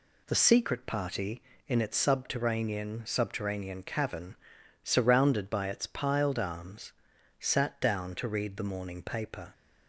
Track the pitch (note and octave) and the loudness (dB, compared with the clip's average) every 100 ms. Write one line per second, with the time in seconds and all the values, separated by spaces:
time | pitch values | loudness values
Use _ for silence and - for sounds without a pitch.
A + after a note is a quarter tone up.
0 | _ _ - B2 - A#3+ A#3 A#2+ - A2 | _ _ -4 2 6 6 4 -4 -2 -4
1 | F#2 - G2 A2+ _ - - A#2+ A2 - | -4 -4 -4 -6 _ -20 0 0 2 0
2 | - C3+ B2+ B2 A#2 A2+ A2 G#2 G#2 A2 | 2 2 0 -2 0 0 0 -2 -4 -6
3 | A2 - A2+ - G#2 G#2 F#2+ F#2+ - - | -4 -2 -2 -2 -4 -2 -4 -8 -6 -2
4 | C#3+ E2+ F2+ - - - - _ - - | -2 -4 -10 -14 -20 -20 -20 _ 0 2
5 | A#2 B2 C#3+ A2+ G2 G#2 G2 G2+ - - | 6 6 6 4 0 -2 -2 -4 -8 -4
6 | C#3 C#3+ C#3+ B2+ F#2 E2+ F#2 G#2 - _ | 0 2 2 0 -2 -4 -8 -12 -16 _
7 | _ _ _ _ - D3+ C#3+ - A#2+ G2 | _ _ _ _ 0 2 0 2 0 2
8 | F2+ F2+ A#2 G#2 G#2 G2 G2+ F#2+ F#2 F2 | -2 -4 -2 -2 -2 -4 -4 -2 -6 -8
9 | - A2+ A2 - F2+ - _ _ | -6 -6 -6 -8 -12 -16 _ _